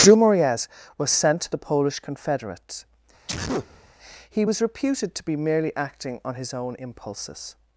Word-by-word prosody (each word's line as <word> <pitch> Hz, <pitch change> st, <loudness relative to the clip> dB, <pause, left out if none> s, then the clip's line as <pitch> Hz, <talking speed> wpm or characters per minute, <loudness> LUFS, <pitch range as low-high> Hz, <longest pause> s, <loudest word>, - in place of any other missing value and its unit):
Dumouriez 205 Hz, -, +8 dB, 0.3 s
was 145 Hz, -3 st, +2 dB
sent 160 Hz, +1 st, +5 dB
to -, -, -6 dB
the -, -, -3 dB
Polish 145 Hz, -2 st, 0 dB
confederates. 135 Hz, -, -6 dB, 1.4 s
He 215 Hz, -1 st, +1 dB
was 215 Hz, 0 st, +1 dB
reputed 230 Hz, -3 st, -1 dB
to -, -, -5 dB
be 160 Hz, -, -2 dB
merely 155 Hz, +1 st, 0 dB
acting 140 Hz, -3 st, -6 dB
on 130 Hz, -, -6 dB
his 130 Hz, -1 st, -7 dB
own 125 Hz, -1 st, -6 dB
impulses. 115 Hz, -5 st, -11 dB
145 Hz, 140 wpm, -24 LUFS, 130-195 Hz, 1.4 s, Dumouriez